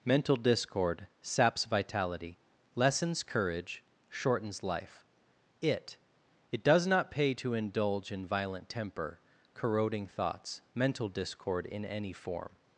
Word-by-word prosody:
Mental 140 +2 +5
discord 100 -7 +2 0.2
saps 115 - +4
vitality, 95 -6 -2 0.3
lessens 150 +7 +3
courage, 90 -6 -2 0.3
shortens 110 -7 -1
life. - - -5 0.6
It - - 0 0.6
It 120 - -4
does 170 +5 +7
not 185 -1 +4
pay 140 -2 +3
to 125 0 -3
indulge 105 -2 0
in 95 -2 -6
violent 95 -1 -3
temper, 110 -5 -6 0.3
corroding 110 -3 0
thoughts, 85 - -4
mental 125 -3 +1
discord 90 -1 -3
in 105 0 -7
any 100 -1 -5
form. - - -8
105 Hz, 115 wpm, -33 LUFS, 95-125 Hz, 0.6 s, does